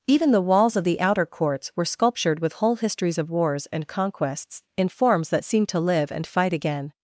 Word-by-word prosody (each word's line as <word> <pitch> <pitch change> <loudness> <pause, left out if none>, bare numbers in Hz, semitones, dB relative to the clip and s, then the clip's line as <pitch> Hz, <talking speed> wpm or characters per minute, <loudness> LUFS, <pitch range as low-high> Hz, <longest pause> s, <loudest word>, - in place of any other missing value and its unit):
Even 295 +2 +5
the 210 -5 +5
walls 200 +5 +4
of 200 - +1
the 175 -1 0
outer 185 -2 +2
courts 145 -4 -3
were 175 - -1
sculptured 175 -5 +1
with 160 -1 -2
whole 225 +2 +1
histories 190 -7 -2
of 160 -1 -3
wars 160 -4 -1
and 155 -1 -5
conquests, 165 -7 -5
in 185 -1 +1
forms 195 -7 +2
that - - -1
seemed 215 -3 +1
to 175 - -1
live 165 -4 0
and 160 - -6
fight 180 +1 0
again. 145 -2 -3
175 Hz, 210 wpm, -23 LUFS, 160-205 Hz, -, Even